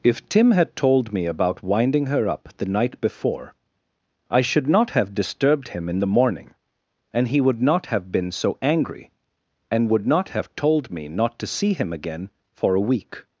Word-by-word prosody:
If 120 0 +2
Tim 230 +4 +6
had 180 -6 +2
told 130 -6 +2
me 90 -4 -1
about 90 +2 -1
winding 125 +9 +1
her 135 -6 0
up - - -5
the - - -4
night 105 +6 -1
before - - -3 0.8
I 125 - +5
should 130 +1 +1
not 215 +9 +4
have 100 0 0
disturbed 135 +7 0
him 85 0 -6
in 90 +2 -2
the 100 - 0
morning, 115 - +1 0.6
and 120 +2 +1
he 145 +5 +1
would 130 -3 +2
not 155 +8 +2
have 95 -6 -3
been 90 0 -1
so - - -2
angry, - - -1 0.6
and 115 0 +1
would 110 -2 +1
not 180 +5 +2
have - - -6
told 150 -4 +1
me 80 -4 -8
not 115 +9 -2
to - - -6
see 205 0 0
him 90 - -4
again 85 +4 -8 0.3
for - - +1
a 95 - +2
week. 110 -2 -3
115 Hz, 195 wpm, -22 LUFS, 95-140 Hz, 0.8 s, Tim